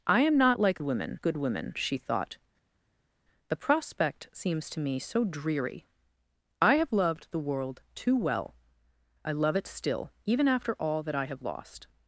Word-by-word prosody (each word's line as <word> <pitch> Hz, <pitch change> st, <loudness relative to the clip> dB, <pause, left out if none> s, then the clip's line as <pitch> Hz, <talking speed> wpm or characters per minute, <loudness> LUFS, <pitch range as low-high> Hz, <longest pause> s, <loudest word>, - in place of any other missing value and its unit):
I 235 Hz, -, +7 dB
am 305 Hz, 0 st, +5 dB
not 255 Hz, -2 st, +7 dB
like 190 Hz, -6 st, +3 dB
women 135 Hz, -4 st, -2 dB
good 165 Hz, -2 st, -1 dB
women," 140 Hz, -2 st, -2 dB
she -, -, 0 dB
thought;" -, -, -3 dB, 1.1 s
the -, -, -1 dB
prospect 295 Hz, +3 st, 0 dB
seems 165 Hz, -4 st, -3 dB
to 160 Hz, -, -5 dB
me 135 Hz, -2 st, -2 dB
so 235 Hz, -, 0 dB
dreary. 150 Hz, -, -3 dB, 0.8 s
I 280 Hz, -, +8 dB
have 320 Hz, -6 st, +1 dB
loved 170 Hz, -6 st, +1 dB
the 165 Hz, -, -3 dB
world 135 Hz, -3 st, -4 dB
too 250 Hz, +1 st, +2 dB
well. 245 Hz, -, -1 dB, 0.7 s
I 155 Hz, -, -2 dB
love 155 Hz, +3 st, +1 dB
it 195 Hz, -, -1 dB
still, -, -, -4 dB
even 245 Hz, +7 st, +3 dB
after 250 Hz, -4 st, +2 dB
all 155 Hz, 0 st, -1 dB
that 150 Hz, -1 st, -5 dB
I 135 Hz, -, +1 dB
have 135 Hz, -1 st, -9 dB
lost." -, -, -9 dB
165 Hz, 170 wpm, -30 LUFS, 145-235 Hz, 1.1 s, I